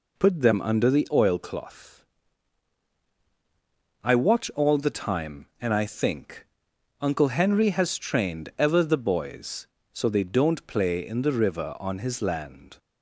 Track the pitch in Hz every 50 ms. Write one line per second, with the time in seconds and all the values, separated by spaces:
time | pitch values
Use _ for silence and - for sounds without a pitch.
0 | _ _ _ _ - 202 180 160 127 113 107 98 - 104 110 110 110 127 135 147
1 | - - 151 131 110 98 90 87 - - - 78 62 - - - - - - _
2 | _ _ _ _ _ _ _ _ _ _ _ _ _ _ _ _ _ _ _ _
3 | _ _ _ _ _ _ _ _ _ _ _ _ _ _ _ _ _ _ _ _
4 | - 120 127 120 131 180 226 233 - - - - 147 147 147 143 139 147 - -
5 | - 113 98 85 80 76 73 71 69 _ _ _ 123 117 110 104 107 101 - -
6 | - 95 80 71 - - - - - _ _ _ _ _ _ _ _ _ _ _
7 | 143 143 143 - 151 135 120 143 180 202 202 202 220 208 175 - 185 165 - -
8 | - - - 127 101 90 80 80 80 - _ - 143 151 160 175 170 151 156 139
9 | 117 107 92 85 73 69 - - - - - - - _ _ _ _ _ _ -
10 | - 117 104 104 95 90 101 123 139 165 165 147 _ - - 113 95 90 87 87
11 | - - 110 120 131 147 135 117 110 98 80 82 78 76 73 - - 95 95 95
12 | 107 127 123 - 113 92 82 78 76 69 67 67 69 69 - _ _ _ _ _